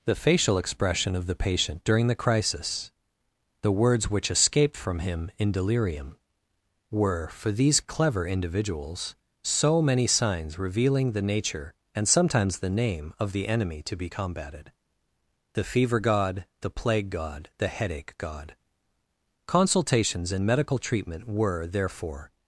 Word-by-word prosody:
The -, -, +2 dB
facial 150 Hz, -, +4 dB
expression 95 Hz, +1 st, -1 dB
of 90 Hz, 0 st, -5 dB
the 90 Hz, -, -3 dB
patient 90 Hz, -2 st, -1 dB
during 115 Hz, +2 st, +3 dB
the 120 Hz, -, +2 dB
crisis, 115 Hz, -3 st, 0 dB, 0.7 s
the 105 Hz, -, +2 dB
words 110 Hz, 0 st, +3 dB
which 100 Hz, -3 st, -1 dB
escaped 145 Hz, +10 st, +5 dB
from 90 Hz, -2 st, -5 dB
him 85 Hz, -1 st, -5 dB
in 105 Hz, -1 st, 0 dB
delirium, 95 Hz, -, -2 dB, 0.7 s
were, 95 Hz, -7 st, -1 dB
for 110 Hz, -, -5 dB
these 140 Hz, +7 st, +5 dB
clever 150 Hz, -, -1 dB
individuals, 90 Hz, -3 st, -4 dB, 0.3 s
so 155 Hz, +3 st, +4 dB
many 130 Hz, -6 st, +3 dB
signs 85 Hz, -11 st, +2 dB
revealing 125 Hz, +8 st, +1 dB
the 105 Hz, -2 st, -3 dB
nature 100 Hz, +2 st, -3 dB, 0.2 s
and 105 Hz, 0 st, -2 dB
sometimes 115 Hz, -, +4 dB
the 95 Hz, +1 st, -3 dB
name 90 Hz, -9 st, -2 dB
of 105 Hz, -3 st, -2 dB
the 100 Hz, 0 st, -3 dB
enemy 100 Hz, -9 st, -2 dB
to 95 Hz, -, -6 dB
be 90 Hz, -2 st, -7 dB
combated 80 Hz, -5 st, -9 dB, 0.8 s
the -, -, -1 dB
Fever 125 Hz, -1 st, +2 dB
god, 100 Hz, -4 st, 0 dB, 0.2 s
the -, -, -5 dB
Plague 105 Hz, -4 st, -1 dB
god, 80 Hz, -3 st, -8 dB
the -, -, -1 dB
Headache -, -, -6 dB
god. 75 Hz, -1 st, -10 dB, 0.9 s
Consultations 150 Hz, -, +3 dB
and 95 Hz, +1 st, -2 dB
medical 130 Hz, +2 st, +2 dB
treatment 100 Hz, -2 st, -5 dB
were, 100 Hz, -6 st, -1 dB
therefore 85 Hz, -6 st, -5 dB
100 Hz, 140 wpm, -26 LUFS, 90-115 Hz, 0.9 s, escaped